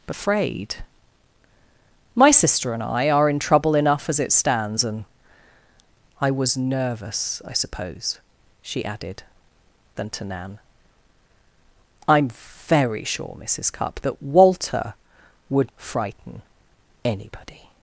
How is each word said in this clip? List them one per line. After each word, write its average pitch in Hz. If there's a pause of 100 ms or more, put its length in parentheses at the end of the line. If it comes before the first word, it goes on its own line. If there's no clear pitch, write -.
But -
afraid. 156 (1400)
My 269
sister 151
and 113
I 120
are 147
in 147
trouble 151
enough 147
as 139
it 135
stands, 113
and 110 (1160)
I 139
was 135
nervous, 127
I -
suppose," - (440)
she -
added, 101 (720)
than 107
to -
Nan. 98 (1500)
"I'm 147 (360)
very -
sure, -
Missus -
Cupp, -
that -
Walter 147 (540)
would 135
frighten - (640)
anybody." - (140)